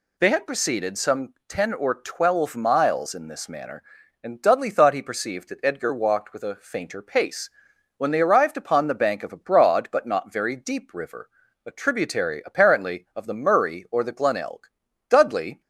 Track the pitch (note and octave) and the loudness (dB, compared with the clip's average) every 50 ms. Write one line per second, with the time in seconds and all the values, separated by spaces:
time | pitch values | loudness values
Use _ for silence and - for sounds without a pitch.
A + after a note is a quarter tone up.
0 | _ _ _ _ F3 G3 C4+ D#4+ D#4 - C4 - - E3+ B2 G2+ E2+ F#2+ G2 - | _ _ _ _ 2 2 2 0 -2 -6 -6 -4 -4 -2 -2 -4 -4 -6 -6 -4
1 | - D3 C3 C3+ C3+ A#2+ _ _ _ _ - G3 G3+ A3 G#3 - C#3 C3 A#2+ - | 0 0 0 0 -2 -12 _ _ _ _ -4 -4 -2 -2 -2 -2 -2 -2 -2 -4
2 | _ - - - E3 F3 F3+ F3 D#3 C#3 - A#2+ A2+ A2+ C3 D#3+ D#3 A#2+ D#2+ C2 | _ -18 -4 0 0 2 2 0 -2 -4 -6 -4 0 2 4 4 4 2 0 -2
3 | D2 - - F2+ D#2+ D#2 D#2 - - - E2 D2 B1+ B1 C#2+ D2+ _ - - - | -6 -10 -12 -12 -12 -12 -12 -12 -12 -12 -12 -14 -14 -14 -16 -16 _ -20 -20 -20
4 | _ _ _ _ - A#2 A#2+ A#2+ - G3+ B3+ C4+ C#4 A3+ F#3+ - D3+ C#3+ C3+ C#3 | _ _ _ _ -14 -14 -14 0 2 2 2 2 0 -4 4 6 6 6 4 2
5 | A#2+ - A#2+ - - A#2 F#2 F#2 - _ F#2+ - - C#3 C#3 C3+ - A#2+ C#3 A#2+ | -10 -10 -10 -8 -8 -8 -8 -10 -10 _ -10 -2 -2 -4 -2 0 -4 -4 -2 0
6 | A2 G#2+ G#2+ G#2 - - - G#2+ G#2+ G#2 G2 _ _ - - G#2 F2 D#2+ - G2 | 0 0 0 0 -2 -10 -18 -10 -10 -10 -10 _ _ -10 -10 -10 -10 -10 -14 -16
7 | G2+ - - C4 D#3+ - - - - - _ _ _ _ _ _ _ _ _ _ | -16 -2 -2 -2 -2 -2 -6 -12 -14 -14 _ _ _ _ _ _ _ _ _ _
8 | C3+ C#3+ D3+ D#3+ E3 E3 G3 B3+ D4 D4+ - C4+ - - D#3+ C#3+ D3+ D3 C3 G#2+ | -4 -2 0 0 2 4 4 4 4 2 -2 -10 -4 0 0 2 2 0 0 0
9 | A#2 G#2 G#2 G2+ A#2 - G2 E2+ _ - F#3+ F3 B2+ F#2 E2+ G2+ A2+ - - - | 0 0 0 -2 -8 -14 -14 -14 _ 4 6 6 6 6 4 2 -2 -2 -4 -4
10 | - A#2 G#2 F#2 - G#2+ - G#2+ G#2 A2+ C3 B2+ _ - C4+ C4+ - _ - F2 | -2 -2 -4 -4 -4 -4 -6 -4 -4 -4 -4 -6 _ -6 -6 -6 -8 _ -10 -10
11 | D#2+ - - A#1 - _ _ _ _ _ _ _ _ A2+ _ - - C#4+ C4 A#3 | -10 -10 -12 -18 -18 _ _ _ _ _ _ _ _ -18 _ -4 -4 -2 0 0
12 | D#3+ - - A2+ F2+ E2 D2+ D2 - - _ - G3 G3+ D#3 A2 F#2 F#2 F2 F2+ | -4 -2 -2 -2 -2 -2 -4 -6 -10 -8 _ 4 6 6 6 4 0 -6 -8 -8
13 | _ _ _ A2 G#2+ A2 G#2+ A2 C3+ F#3 G#3+ D#3 G2+ E2 E2 F2+ - _ - A#2+ | _ _ _ -12 -8 -8 -8 -4 0 2 2 2 2 0 -4 -10 -10 _ -2 -2
14 | A#2+ B2 A#2+ - C#3+ C#3 B2 F#2 D2+ - G1+ - _ _ _ _ _ _ _ _ | -2 -2 -4 -2 -2 0 0 -2 -6 -8 -12 -16 _ _ _ _ _ _ _ _
15 | _ _ A#3+ C#4+ D4+ G3 A#2+ F2+ D#2+ F#2 C#3+ _ _ | _ _ 6 6 6 4 2 -6 -6 -6 -12 _ _